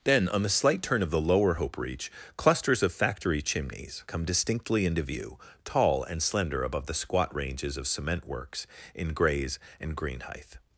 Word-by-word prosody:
Then, 135 -10 +5
on 105 +1 +1
the 105 - 0
slight 140 - +5
turn 125 - +2
of 85 - -3
the 80 -2 +2
Lower 90 +2 +4
Hope 85 - -4
Reach, 65 0 -6 0.3
clusters - - +4
of - - +3
factory 75 - 0
chimneys 70 -3 -4
come 85 - -5
distinctly 110 +4 +1
into 85 -2 +1
view, 65 - -8 0.3
tall - - +3
and 80 -2 -4
slender - - +1
above - - -3
the - - -6
squat - - 0
ranges 70 0 -4
of 70 - -7
cement 80 +5 -1
works - - -7 0.3
in 80 -3 -4
Grays 70 -3 +1 0.2
and 80 -1 -6
Greenhithe. 65 -6 -8
80 Hz, 180 wpm, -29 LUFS, 70-100 Hz, 0.3 s, Then